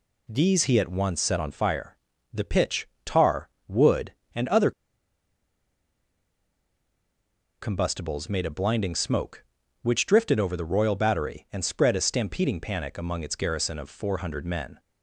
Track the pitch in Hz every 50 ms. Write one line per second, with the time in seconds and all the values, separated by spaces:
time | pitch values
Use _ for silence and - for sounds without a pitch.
0 | _ _ _ _ _ - 110 120 160 190 190 180 - - 127 107 92 - 92 92
1 | 98 95 87 82 - - 101 85 78 73 - - 107 98 82 71 - - _ _
2 | _ _ _ _ _ _ - 104 104 _ - 190 160 - - - - _ _ _
3 | _ - - 160 151 98 73 71 - _ _ _ _ - 95 110 143 139 92 69
4 | 65 - _ _ _ _ _ 117 123 - 185 220 214 131 - _ _ _ _ _
5 | _ _ _ _ _ _ _ _ _ _ _ _ _ _ _ _ _ _ _ _
6 | _ _ _ _ _ _ _ _ _ _ _ _ _ _ _ _ _ _ _ _
7 | _ _ _ _ _ _ _ _ _ _ _ _ - 107 101 92 92 85 - -
8 | 87 80 73 73 73 - 101 95 87 82 76 - 92 107 117 113 101 90 82 -
9 | - - 131 95 65 - - - _ _ _ _ _ _ _ _ - 117 123 -
10 | - - 196 220 220 - 147 107 101 87 90 85 85 80 90 104 110 110 101 98
11 | 110 107 104 85 76 65 62 - _ _ - 95 87 - - - 151 127 104 95
12 | - - - 127 110 95 - - 180 151 101 85 - - 101 87 76 69 - -
13 | 85 87 87 85 80 76 - - 92 87 80 76 - - 80 76 71 - - -
14 | - 101 98 87 95 85 73 73 78 87 87 82 67 57 - - _ _ _ _